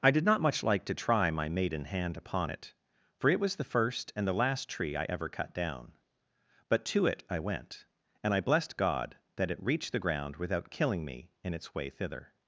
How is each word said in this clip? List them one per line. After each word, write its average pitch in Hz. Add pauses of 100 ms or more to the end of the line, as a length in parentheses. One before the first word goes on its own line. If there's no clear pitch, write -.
I 135
did 151
not 214
much -
like 104
to -
try 104
my 78
maiden 80
hand 87
upon 85
it, - (440)
for 135
it 185
was 196
the 135
first -
and 104
the 95
last 127
tree 73
I 73
ever 85
cut -
down. 71 (760)
But 113
to 202
it -
I 87
went; 80 (380)
and 104
I 98
blessed 147
God 73 (180)
that 92
it -
reached 139
the -
ground 73
without 87
killing 107
me 65 (120)
in 87
its -
way 71
thither. 73 (160)